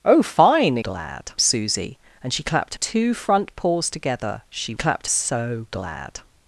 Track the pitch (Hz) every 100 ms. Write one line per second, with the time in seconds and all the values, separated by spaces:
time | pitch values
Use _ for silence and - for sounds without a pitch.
0 | - 302 - - 180 320 208 120 95 92
1 | 76 69 - - - 120 107 - 104 123
2 | _ _ 127 - - 156 - - - 226
3 | 233 233 - 196 202 - 180 170 - 160
4 | 143 123 107 107 _ - - 110 160 -
5 | - - - 123 120 117 113 - 92 71
6 | 67 - - _